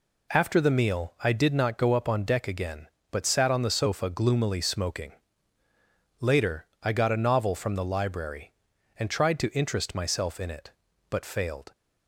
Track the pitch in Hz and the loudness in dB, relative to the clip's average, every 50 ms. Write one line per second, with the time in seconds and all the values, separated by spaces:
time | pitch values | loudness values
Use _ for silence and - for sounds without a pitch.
0 | _ _ _ _ _ _ - 151 170 - - 175 147 147 135 127 120 107 92 87 | _ _ _ _ _ _ 2 2 2 4 2 4 4 4 4 4 2 2 2 -2
1 | 85 - _ _ - 120 120 110 147 151 143 139 131 117 - - 123 120 120 120 | -4 -6 _ _ 0 0 2 4 2 2 2 2 0 0 0 2 2 4 4 2
2 | - - 110 107 101 92 127 123 - - 92 90 92 82 78 76 76 _ _ _ | 2 0 -2 -2 0 0 0 0 0 -4 -6 -4 -6 -6 -8 -12 -16 _ _ _
3 | _ _ - 104 - - - 139 131 131 127 127 123 110 - - - 107 98 - | _ _ -6 -2 -2 0 2 2 4 4 2 0 0 0 0 0 0 0 0 -2
4 | - 92 90 - 113 120 120 120 113 104 95 90 85 - - 107 95 90 - - | -4 -4 -2 0 2 2 4 2 2 0 0 -2 -2 -4 -2 -2 -4 -4 -4 -8
5 | 78 67 - _ _ _ _ _ _ _ _ _ _ _ _ _ _ _ _ _ | -12 -12 -16 _ _ _ _ _ _ _ _ _ _ _ _ _ _ _ _ _
6 | _ _ _ _ 120 120 139 143 113 92 80 78 - _ _ _ - 110 110 117 | _ _ _ _ 0 4 4 4 4 2 -2 -4 -10 _ _ _ -2 0 2 2
7 | 113 110 113 110 113 120 127 131 110 104 90 - - 110 101 95 90 92 95 95 | 2 2 2 2 2 2 2 2 2 0 -2 -2 -4 -4 -2 -2 -2 -2 -2 -2
8 | 101 101 90 90 80 76 73 71 - _ _ _ _ _ _ _ _ _ _ - | -2 -2 -4 -6 -8 -8 -8 -12 -14 _ _ _ _ _ _ _ _ _ _ -8
9 | 113 107 - - 151 160 165 143 - 113 - 139 143 - - 101 - - - 95 | -6 -6 0 0 0 0 2 0 -2 -2 0 -2 -2 0 -2 -4 -4 -4 -4 -4
10 | 87 85 - - 98 87 - - 92 85 80 73 _ - _ _ _ _ _ _ | -2 -2 -2 -2 -2 -4 -4 -6 -8 -8 -8 -12 _ -20 _ _ _ _ _ _
11 | _ _ 113 95 - - - 110 92 82 73 69 69 - _ _ _ _ _ _ | _ _ -6 -6 -4 -4 -4 -4 -4 -2 -4 -8 -14 -20 _ _ _ _ _ _
12 | _ | _